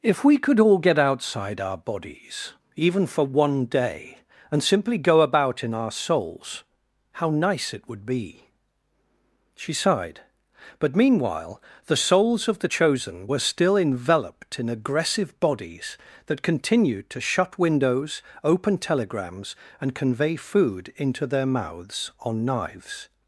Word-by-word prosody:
"If 215 0 +1
we 290 0 +7
could 280 -3 +3
all 215 -3 +7
get 175 -2 +4
outside 120 -8 0
our 95 0 -5
bodies, - - -10 0.2
even 180 +4 +2
for 155 -3 0
one 140 -2 +1
day, 125 +1 -3 0.3
and 145 -1 0
simply 210 +4 +2
go 165 -5 +6
about 145 -5 +2
in 115 -2 -4
our 110 0 -5
souls, - - -4 0.5
how 165 - -2
nice 170 +5 0
it - - -14
would 115 -5 -13
be!" 120 -5 -7 1.1
she - - -7
sighed; - - 0 0.6
but 150 +2 -1
meanwhile 245 +3 +2 0.3
the - - +2
souls 210 +5 +3
of 220 -4 0
the - - -2
Chosen 125 - 0
were 140 +7 -2
still 180 +9 +2
enveloped 150 -3 0
in 120 -2 -4
aggressive 150 - -2
bodies 440 -1 -3 0.3
that - - -4
continued 200 - +1
to - - -9
shut 185 0 -1
windows, 145 -3 +1 0.2
open 180 +5 +2
telegrams, 100 - -5 0.3
and 135 -2 -4
convey 145 +3 0
food 120 - -1
into 140 0 -3
their 135 -1 -1
mouths 100 -7 -5
on 115 -2 -4
knives. 400 - -6
150 Hz, 140 wpm, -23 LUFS, 125-185 Hz, 1.1 s, we